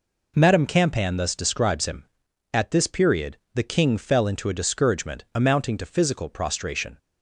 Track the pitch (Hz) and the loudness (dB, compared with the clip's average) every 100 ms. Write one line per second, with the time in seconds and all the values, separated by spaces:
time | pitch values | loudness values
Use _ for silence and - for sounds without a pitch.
0 | _ _ _ 151 165 185 143 175 175 - | _ _ _ 4 6 6 2 2 2 0
1 | 92 90 87 - 90 - 113 78 - 69 | -2 -2 -2 -2 -4 0 0 0 -4 -8
2 | _ _ _ _ _ 117 107 165 - - | _ _ _ _ _ -2 0 0 0 0
3 | 185 90 71 - _ 123 - - 156 107 | 2 2 -2 -10 _ -6 -2 2 2 2
4 | - 131 104 98 104 92 - - 135 90 | 2 2 2 -2 -4 -4 -6 0 0 0
5 | 82 67 - 117 127 143 - 107 92 - | -6 -10 -6 0 2 2 -2 -6 -4 -2
6 | 156 127 78 - 85 - 90 71 - 64 | -2 -2 -10 -6 -6 -4 -6 -6 -8 -12
7 | _ _ | _ _